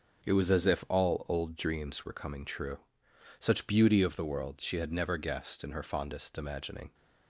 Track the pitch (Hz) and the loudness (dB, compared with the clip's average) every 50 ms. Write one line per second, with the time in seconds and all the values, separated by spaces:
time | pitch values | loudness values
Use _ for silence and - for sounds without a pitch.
0 | _ _ _ _ _ - 98 98 92 87 95 90 82 95 87 - - _ 92 95 | _ _ _ _ _ 2 2 2 6 6 4 6 6 4 2 2 0 _ 2 2
1 | 92 90 82 - - - 90 85 85 82 80 - - 82 80 78 76 71 71 - | 4 4 2 0 0 0 0 0 0 -2 -6 -4 -2 -2 -2 -2 -4 -6 -8 -8
2 | - - - - - 78 71 69 69 - - - 73 69 69 - _ _ _ _ | -8 -10 -10 -8 -8 -8 -8 -8 -8 -10 -8 -6 -6 -6 -6 -10 _ _ _ _
3 | _ _ _ _ - - - _ - - 107 - - - 104 107 110 107 107 101 | _ _ _ _ -20 -20 -16 _ 2 2 2 2 2 2 6 6 8 8 8 6
4 | 95 87 - - 82 76 71 71 67 67 69 - - - - 85 82 76 82 87 | 4 4 0 -4 -4 -4 -2 -4 -4 -6 -8 -8 -6 -4 -4 -2 -2 -2 -2 -2
5 | 85 82 90 80 73 78 67 67 - - - - - 76 76 80 73 - - 76 | 0 0 -2 -2 -2 -4 -4 -4 -4 -6 -6 -4 -6 -6 -6 -8 -6 -4 -4 -4
6 | 71 69 71 69 - - - 80 76 73 73 71 - - - - - 76 _ _ | -4 -4 -6 -8 -8 -8 -8 -8 -6 -6 -6 -8 -8 -10 -10 -12 -12 -14 _ _
7 | _ _ _ _ _ | _ _ _ _ _